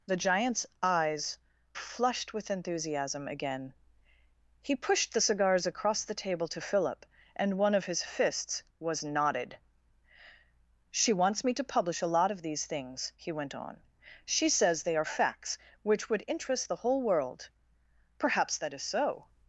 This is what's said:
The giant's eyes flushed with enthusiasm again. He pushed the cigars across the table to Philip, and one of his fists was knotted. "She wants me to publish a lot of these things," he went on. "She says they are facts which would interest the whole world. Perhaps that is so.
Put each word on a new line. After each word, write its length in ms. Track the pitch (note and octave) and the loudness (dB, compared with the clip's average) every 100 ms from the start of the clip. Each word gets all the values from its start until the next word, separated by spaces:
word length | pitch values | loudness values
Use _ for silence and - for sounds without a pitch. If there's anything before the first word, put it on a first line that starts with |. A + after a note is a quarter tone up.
| - | 0
The 100 | F#3 | 2
giant's 480 | F#3+ F#3 B3 A3+ - _ | 4 4 2 -2 -6 _
eyes 560 | F#3 F3 D#3 D3+ - - _ _ _ | 2 4 2 0 -4 -8 _ _ _
flushed 580 | - - - B3 A#3 - | -14 -12 0 0 0 -6
with 160 | G#3+ - | -8 -4
enthusiasm 800 | F#3+ F3 E3+ D#3+ C#3+ C#3 C#3+ C#3+ | -4 -2 -2 -2 -2 -2 -4 -6
again. 460 | D3 C#3+ C3 C3 - _ _ _ _ _ _ _ _ | -6 -4 -4 -8 -14 _ _ _ _ _ _ _ _
He 120 | - | -2
pushed 380 | C#4 - G4 - | -2 2 0 2
the 80 | A#3 | 0
cigars 460 | - G3+ F#3+ F#3 F3+ | 2 2 4 4 2
across 360 | - G#3 G#3+ | 0 0 0
the 120 | - | -4
table 340 | G#3 G3 E3+ E3+ | -6 -4 -2 -2
to 140 | E3+ | -6
Philip, 420 | - G3+ D3+ - - _ - | 0 2 2 -2 -14 _ -14
and 240 | - G3+ F#3+ | -2 0 4
one 160 | G#3 | 4
of 100 | G3+ | 4
his 180 | F#3 E3+ | 2 -4
fists 600 | - - - - - - - _ | -4 0 0 0 -6 -8 -10 _
was 260 | E3 D#3+ | -4 -2
knotted. 540 | D3+ D3 D3 B2+ - - _ _ _ _ _ - - - _ _ _ _ _ | -2 0 2 0 -6 -12 _ _ _ _ _ -20 -20 -20 _ _ _ _ _
"She 220 | - - | 0 2
wants 320 | F#3 F#3 G#3+ | 4 4 2
me 80 | B3+ | 0
to 120 | B3 | 0
publish 360 | C4 B3 F3+ D#3+ | 0 0 0 -2
a 100 | F3 | 0
lot 200 | E3 F#3+ | 4 2
of 100 | G3+ | 0
these 240 | D#3+ D3+ | -4 -6
things," 480 | - D#3 B2+ C3 - _ | -4 -6 -6 -8 -10 _
he 160 | - | -6
went 200 | D3+ C#3+ | -6 -6
on. 300 | - - - _ _ - - | -8 -10 -14 _ _ -20 -20
"She 240 | - - D#4+ | -4 0 2
says 340 | - F#3+ E3 | 4 4 4
they 120 | F3 | 0
are 80 | D#3 | 0
facts 540 | D#3 - E3+ - - - - _ | 0 2 0 0 -10 -10 -12 _
which 260 | G#3 G#3+ - | 0 0 2
would 140 | G#3+ | -4
interest 440 | - D#4+ - B3+ - | -2 -6 -2 -4 -2
the 100 | F3 | -2
whole 220 | A#3+ C4+ | 0 2
world. 480 | A#3+ E3 B2+ B2+ - _ _ _ _ _ _ _ | 4 2 0 -8 -18 _ _ _ _ _ _ _
Perhaps 420 | C#4+ F#3+ - - | 0 2 0 -2
that 140 | D3+ | -6
is 100 | C#3 | -6
so. 440 | - G#3 C#4 - - _ | -4 0 0 -2 -12 _